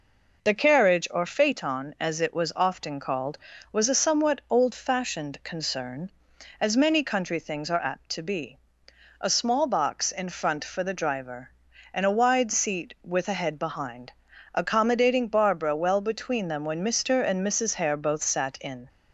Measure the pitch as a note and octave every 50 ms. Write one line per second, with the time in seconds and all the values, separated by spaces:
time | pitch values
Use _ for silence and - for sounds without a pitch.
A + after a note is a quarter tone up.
0 | _ _ _ _ _ _ _ _ _ G#3 G#3 G#3 - D4 D4+ C4+ G#3+ F#3 F3+ E3+
1 | - - - F3 F3 - - - C#4+ D4+ B3+ - - D3 C3 C3 C3+ D3 - _
2 | - D#3+ D#3 D#3 E3 D#3+ - E3 E3+ D#3 - - F3+ F#3 F3+ - - D#3+ C#3+ C#3
3 | - - C3+ C3 C3 C#3+ D3+ - - - - - - _ - G#3+ G#3+ B3 C4 -
4 | - D#4+ D#4 D4+ D#4 D4+ C#4+ - _ _ A#3 A#3+ B3+ B3+ - - - - B3+ B3+
5 | B3 - - E3 D3+ C#3+ C#3 - _ - F3 E3 D3+ - - C3+ B2+ B2 B2+ C#3
6 | E3+ F#3+ _ _ _ _ _ _ - - - _ - A3 G#3+ B3+ D4 D#4+ D#4+ D#4
7 | C#4 - - G3 F3+ - F3 D#3 - - D#3 D3 D3+ C#3+ E3+ E3+ C#3 C3+ C3+ -
8 | _ _ - F3 E3 F3 G3+ F3 C#3 G#2+ - _ _ _ _ _ _ - _ _
9 | - - _ _ - G3 - - - A#3 A#3+ C4+ D#4+ C4+ G#3 E3 D3 C3 A#2 -
10 | - - - - F#3 F3+ - - - E3+ D3+ D3+ - - - F#3+ F3+ F#3 F#3+ F#3
11 | E3+ D3+ C#3 C3+ B2+ B2+ B2 B2 B2+ - _ _ _ _ _ - - - - F#3+
12 | F#3+ G3 G3+ A3 A#3+ B3 B3+ B3+ B3+ G#3+ - - - A3 G3 F3 - - - _
13 | - F3 F3 F3+ F3 - G3 F3+ F3+ D#3 D3+ D3 E3 D#3+ - D#3+ C#3+ B2 A#2 B2
14 | B2 B2 - _ _ _ - - - - - F3 F3 - G#3+ A3 A3 A#3 A#3+ A3+
15 | B3 B3+ B3 B3+ B3 G#3 A3 G#3+ G#3+ G3+ F3+ D#3 D#3 D3+ D3 D3+ E3+ F3+ F#3+ G3+
16 | G3+ A3 A3 - - - B3+ A#3 G3 E3 D#3 D3 D3+ D#3 D#3 E3 F#3 A3+ A#3 -
17 | - - C4 C4 A3+ - F#3+ F#3 F#3 G#3 G3 - A3+ G#3+ - - F3 D3 D3 D3
18 | D3 D3+ D3+ D3+ - - - D#3+ C3+ C#3 - - - C#3+ C3 B2 B2 C3+ _ _
19 | _ _